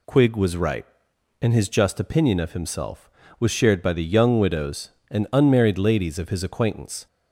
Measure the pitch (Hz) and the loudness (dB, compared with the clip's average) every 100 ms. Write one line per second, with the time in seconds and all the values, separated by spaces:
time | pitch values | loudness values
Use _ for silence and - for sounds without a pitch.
0 | - 139 120 113 95 87 82 62 - _ | 2 4 4 2 -2 0 -4 -4 -12 _
1 | _ _ _ _ 120 117 98 - 98 - | _ _ _ _ 0 0 0 0 0 -2
2 | 101 160 147 92 82 90 80 - 58 - | -4 0 2 0 -2 -6 -8 -8 -10 -12
3 | _ _ - _ 113 - 117 95 90 85 | _ _ -20 _ -4 2 2 2 0 -4
4 | 82 107 120 117 95 80 71 73 - _ | 0 2 2 2 0 0 -6 -8 -16 _
5 | _ 107 104 135 147 131 113 92 104 110 | _ -6 -2 2 4 4 4 2 0 0
6 | 85 80 82 92 92 - 110 - - - | -2 -6 -6 -6 -6 -4 -4 -4 -14 -16
7 | - _ _ | -18 _ _